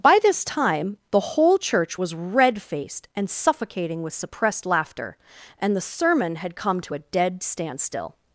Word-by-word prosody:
By 390 - +9
this 410 -5 +4
time 200 - 0
the 205 - +6
whole 330 - +4
church 170 - 0
was 180 -2 -3
red 210 +7 +3
faced 150 -6 -8
and 200 -1 -2
suffocating 185 - -1
with 160 -1 -7
suppressed 220 -4 -2
laughter, 175 -4 -1 0.4
and 200 +2 +1
the 190 - -1
sermon 290 - +1
had 170 0 -8
come 190 -3 -1
to 150 - -8
a 145 - -4
dead 180 +5 -1
standstill. 155 -6 -5
185 Hz, 165 wpm, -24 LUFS, 165-255 Hz, 0.4 s, By